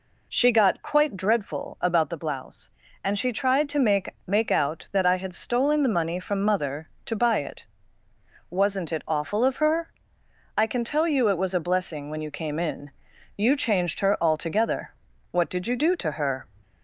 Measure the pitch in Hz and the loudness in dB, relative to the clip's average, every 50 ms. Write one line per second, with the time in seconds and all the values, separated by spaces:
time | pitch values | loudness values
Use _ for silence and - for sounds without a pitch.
0 | _ _ _ _ _ _ - - - 247 214 220 208 190 - - - - - 294 | _ _ _ _ _ _ -2 2 2 4 6 6 4 4 2 0 -8 0 2 2
1 | 302 294 208 175 190 196 226 233 196 - - - - - - _ - 180 170 170 | 2 2 -2 -2 2 2 2 2 0 -4 -6 -6 -6 -8 -6 _ -2 2 2 2
2 | 156 147 175 143 165 156 139 131 127 - - - - - _ _ _ - - - | 2 2 -4 -4 -2 -4 -4 -4 -6 -10 -8 -8 -10 -10 _ _ _ -20 -20 -8
3 | - 196 208 196 - 254 233 - - 262 254 277 302 285 - 294 262 214 202 196 | -4 -2 -2 0 -2 -2 -2 -2 0 0 2 2 0 0 0 2 2 4 2 0
4 | 190 - _ _ _ - 190 214 226 226 196 165 147 143 165 - - - - 196 | 0 -6 _ _ _ 0 0 0 2 2 0 0 0 0 -2 -6 -12 -4 -2 2
5 | 185 180 185 180 185 190 180 - - - 240 247 269 294 302 302 277 247 202 175 | 2 2 2 0 -2 -6 -4 -6 -4 0 0 2 2 2 2 2 2 2 2 0
6 | 160 165 170 185 - - 202 196 196 208 214 175 147 135 135 151 160 _ - - | 0 -2 -4 -6 -4 -4 -2 0 2 2 2 2 0 -4 -4 -8 -10 _ -20 -16
7 | - - 226 202 240 233 220 156 143 - - - - _ _ _ - - _ _ | -6 -6 -2 0 2 2 2 0 -2 -4 -10 -14 -20 _ _ _ -20 -20 _ _
8 | _ _ - _ _ _ - - _ _ 175 185 196 208 196 196 175 160 165 151 | _ _ -20 _ _ _ -20 -20 _ _ 0 2 2 2 2 -2 -4 -2 -4 -4
9 | - - 160 147 151 - - 214 240 262 254 - 302 302 311 339 330 - _ _ | -2 -2 -2 -2 -2 -2 0 2 2 2 2 2 2 2 2 0 -4 -8 _ _
10 | _ _ _ _ _ _ _ _ _ _ _ - 220 220 - 240 233 - - 302 | _ _ _ _ _ _ _ _ _ _ _ -2 -2 0 0 -2 -2 0 0 0
11 | 320 339 294 269 247 208 190 156 190 180 190 175 156 175 180 185 175 - 165 147 | 2 2 2 2 2 2 2 2 0 0 0 -2 0 2 0 0 0 -2 -6 -6
12 | 143 147 151 156 156 151 - - 165 151 147 156 175 160 139 - 143 143 - - | -6 -6 -4 -4 -4 -6 -6 -6 -4 -4 -2 -2 -2 -2 -4 -6 -12 -16 -16 -20
13 | - - - - - - - - 202 240 294 269 - 240 208 185 175 170 - - | -20 -20 -20 -20 -20 -18 -4 0 0 2 2 0 0 0 0 0 0 -2 -2 0
14 | 202 196 202 - 170 160 156 151 - 170 160 208 226 180 143 139 - - - _ | 0 0 2 2 2 0 0 0 -2 -2 0 0 0 2 0 -4 -6 -12 -18 _
15 | _ _ - - _ _ - 175 170 - - 180 180 220 247 233 294 330 370 - | _ _ -20 -20 _ _ 0 0 0 0 -2 -4 -2 -2 -2 0 2 0 0 0
16 | - 160 143 165 147 139 131 131 - _ - - - _ _ _ | -2 -6 -2 -2 -2 -2 -2 -4 -8 _ -20 -20 -20 _ _ _